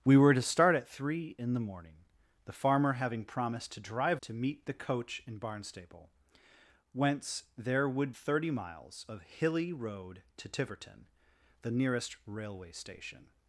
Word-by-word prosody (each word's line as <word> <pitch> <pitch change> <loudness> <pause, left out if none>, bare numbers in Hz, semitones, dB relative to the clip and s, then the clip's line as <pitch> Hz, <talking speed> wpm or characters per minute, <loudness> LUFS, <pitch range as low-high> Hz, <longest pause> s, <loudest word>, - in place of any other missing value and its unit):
We 135 +1 +11
were 145 +1 +11
to 130 - +3
start 165 +7 +7
at 125 -5 -2
three 155 +3 -4
in 120 0 -2
the 125 - +1
morning, 90 -8 -9 0.5
the - - -11
farmer 140 0 +4
having 125 -3 -3
promised 115 +1 -4
to - - -11
drive 125 - 0
to 110 - -11
meet 135 +5 -4
the 140 - -5
coach 120 -3 -4
in 110 -3 -12
Barnstaple, 100 -5 -11 0.8
whence 140 +1 0
there 130 +3 +1
would 135 0 -1
thirty 150 +7 -1
miles 100 - -7
of 110 -4 -12
hilly 165 - -1
road 100 - -9
to - - -12
Tiverton, - - -7 0.6
the 115 - -5
nearest 120 0 0
railway 105 -4 -10
station. - - -12
125 Hz, 155 wpm, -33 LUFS, 110-140 Hz, 0.8 s, We